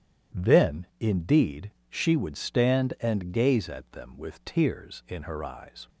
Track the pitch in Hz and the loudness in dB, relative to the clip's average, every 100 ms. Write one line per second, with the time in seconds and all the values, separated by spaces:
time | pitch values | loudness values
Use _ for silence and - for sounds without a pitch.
0 | _ _ _ 90 95 160 104 73 87 _ | _ _ _ -4 6 6 6 -2 -12 _
1 | 110 95 82 156 95 71 98 _ _ - | -2 0 4 4 4 -2 -12 _ _ -4
2 | - 165 85 71 - 123 123 131 131 - | 0 2 0 -6 -4 2 2 2 0 -2
3 | 117 107 90 90 131 123 87 67 - - | -2 0 -2 0 2 2 0 -10 -12 -16
4 | 62 64 80 - - - 147 78 85 - | -14 -12 -12 -12 -4 2 2 0 -12 -18
5 | - 87 76 78 73 64 - - - _ | -10 -10 -6 -6 -8 -10 -16 -20 -20 _